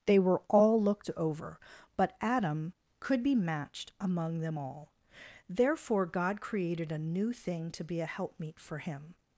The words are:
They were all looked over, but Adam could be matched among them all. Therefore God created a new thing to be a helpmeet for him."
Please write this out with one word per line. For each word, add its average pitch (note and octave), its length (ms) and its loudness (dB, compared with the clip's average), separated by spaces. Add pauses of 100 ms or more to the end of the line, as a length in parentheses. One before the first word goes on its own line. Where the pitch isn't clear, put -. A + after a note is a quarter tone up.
They G3+ 140 8
were F3+ 280 4
all A3 340 6
looked G3+ 340 0
over, D#3+ 440 -4 (360)
but F#3+ 260 2
Adam F3+ 520 0 (260)
could C4 240 0
be C#4 120 2
matched E3 640 -2
among E3+ 400 -2
them D#3+ 180 -4
all. D3 380 -10 (560)
Therefore A#3 580 2
God F#3 340 -2
created E3+ 520 -4
a D3+ 60 -4
new F3+ 340 -2
thing E3+ 400 -6
to E3+ 120 -10
be E3 160 -4
a D#3+ 60 -4
helpmeet D#3+ 520 -8
for D#3 200 -12
him." D3+ 360 -10 (240)